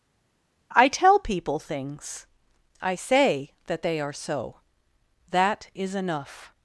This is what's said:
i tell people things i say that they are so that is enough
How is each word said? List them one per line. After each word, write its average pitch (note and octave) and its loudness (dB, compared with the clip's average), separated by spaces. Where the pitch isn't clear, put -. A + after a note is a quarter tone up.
i B3+ 6
tell G4 4
people D#3+ -4
things C#3+ -10
i F#3 -2
say G3 2
that E3 -6
they E3 -2
are D3 -4
so - -6
that F#3+ 0
is F#3+ -6
enough F3 -6